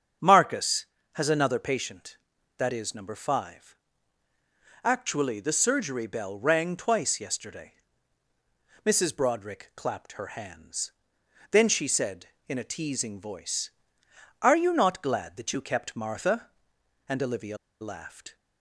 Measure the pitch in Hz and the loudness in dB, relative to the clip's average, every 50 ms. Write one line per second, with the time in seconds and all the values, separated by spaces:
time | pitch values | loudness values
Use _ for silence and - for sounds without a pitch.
0 | _ _ _ _ 147 180 196 185 151 - - 101 - - - - - _ _ _ | _ _ _ _ 8 10 10 10 10 6 -2 -4 -2 -2 -2 -4 -4 _ _ _
1 | _ _ _ - 151 143 156 147 143 131 127 113 - - 135 117 - - 98 87 | _ _ _ -4 0 0 2 2 2 2 0 -2 -2 -2 -4 -4 -4 -8 -12 -14
2 | _ - - _ _ _ _ _ _ _ _ - 127 127 127 113 107 - - 113 | _ -20 -20 _ _ _ _ _ _ _ _ -4 -2 -2 -2 -4 -6 -8 -10 -10
3 | 98 95 107 - - - 139 123 98 85 82 - - - - _ _ _ _ _ | -10 -10 -12 -8 -2 0 0 0 -2 -6 -16 -20 -20 -20 -20 _ _ _ _ _
4 | _ _ _ _ _ _ _ _ _ _ _ _ _ - - - - 226 254 247 | _ _ _ _ _ _ _ _ _ _ _ _ _ -20 -20 -4 0 0 0 0
5 | - - - 147 143 131 110 104 98 151 151 - - 233 269 285 208 143 131 123 | -2 -4 0 0 0 0 -2 -2 -2 -2 0 2 2 2 2 0 -2 -4 -4 -6
6 | 113 101 117 113 104 95 101 101 107 147 165 160 165 175 175 - - - 233 208 | -6 -4 -6 -8 -6 -8 -10 -2 2 2 4 4 2 -2 -6 -4 0 0 0 2
7 | 139 - - - 104 92 - - - 107 - 90 80 - _ _ _ _ _ _ | 2 -2 -4 -4 -4 -6 -8 -8 -8 -14 -14 -14 -16 -16 _ _ _ _ _ _
8 | _ _ _ _ _ _ _ _ _ _ _ _ _ _ - - _ 214 208 - | _ _ _ _ _ _ _ _ _ _ _ _ _ _ -20 -4 _ 2 2 2
9 | 185 156 - - 139 123 117 110 95 104 98 - - - _ - - 127 107 92 | 2 0 0 0 0 0 0 -2 -8 -12 -12 -12 -16 -20 _ -8 -6 -6 -6 -6
10 | _ - - - 101 90 - - 110 82 - 80 80 78 - - - - _ _ | _ -16 -12 -12 -10 -10 -10 -12 -12 -12 -16 -20 -20 -10 -8 -8 -8 -8 _ _
11 | _ _ _ _ _ _ _ - - _ - 208 226 214 - - 160 131 - - | _ _ _ _ _ _ _ -20 -6 _ 6 6 8 8 2 0 0 0 0 0
12 | 131 104 95 87 - - _ _ _ - 143 123 113 _ - - 160 147 135 117 | 0 -2 -4 -12 -18 -20 _ _ _ -8 -6 -6 -6 _ -6 -6 -4 -4 -4 -4
13 | - 113 101 98 92 107 98 85 73 - - - - - _ _ _ _ _ _ | -4 -6 -8 -10 -10 -10 -12 -10 -8 -6 -6 -6 -6 -8 _ _ _ _ _ _
14 | _ _ _ - - - _ _ - 240 294 339 339 359 349 302 208 185 - - | _ _ _ -20 -20 -20 _ _ 4 6 6 6 4 2 4 4 4 4 2 0
15 | - 139 120 104 87 82 - - 117 - - 139 - - 131 120 - - - 117 | -2 0 0 0 -2 -8 -12 -10 -8 -4 -4 -4 -2 0 -2 -2 -2 -4 -8 -8
16 | 110 110 110 - - 180 220 233 - _ _ _ _ _ _ _ _ _ _ _ | -6 -6 -6 -2 0 0 0 0 -4 _ _ _ _ _ _ _ _ _ _ _
17 | _ - 135 131 139 123 120 104 - 101 104 104 _ _ _ _ 110 104 95 82 | _ -6 -4 -2 -2 -2 -4 -6 -6 -8 -10 -10 _ _ _ _ -10 -10 -10 -10
18 | 78 - - - - - - _ _ _ _ _ | -12 -16 -18 -18 -20 -20 -20 _ _ _ _ _